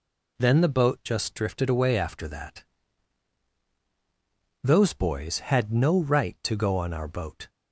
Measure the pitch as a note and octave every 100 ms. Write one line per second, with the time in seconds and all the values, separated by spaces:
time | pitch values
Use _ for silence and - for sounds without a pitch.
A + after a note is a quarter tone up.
0 | _ _ _ _ B2 C#3+ E3+ C3 B2 -
1 | - A2+ - - G#2+ - B2+ B2 B2+ A2
2 | E2 - D#2+ D2 D2 - _ _ _ _
3 | _ _ _ _ _ _ _ _ _ _
4 | _ _ _ _ _ _ B2 E3+ G3 -
5 | F2 C#2 D2+ - - C3 G#2+ A2+ C#3 F#3
6 | D3 D3 F#2+ - - G#2+ G#2 F#2+ F2 D#2+
7 | D#2 E2+ D#2+ _ - _ _